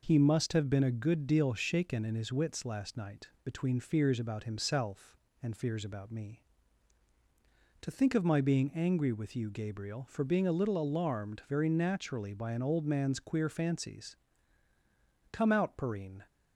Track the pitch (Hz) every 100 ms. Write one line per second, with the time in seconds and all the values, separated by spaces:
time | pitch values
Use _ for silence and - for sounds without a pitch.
0 | - 156 143 156 - 165 139 139 135 120
1 | 147 170 135 156 139 117 - 170 175 120
2 | 110 113 110 131 160 - 123 104 98 -
3 | 101 104 - _ - - 131 123 - 160
4 | 143 120 117 107 120 110 - 147 110 95
5 | - _ _ _ 120 110 127 110 101 101
6 | 101 113 104 113 _ _ _ _ _ _
7 | _ _ _ _ _ _ _ _ - -
8 | 269 233 175 147 139 135 139 165 170 180
9 | 139 110 107 123 110 104 107 101 101 113
10 | 131 - 131 180 190 165 208 190 147 156
11 | 170 113 104 110 - 143 160 160 175 190
12 | - 123 101 101 113 117 131 165 151 143
13 | 139 135 - 160 156 - 165 165 - 101
14 | - - _ _ _ _ _ _ _ _
15 | _ _ _ - 220 214 175 - 131 101
16 | 95 95 - _ _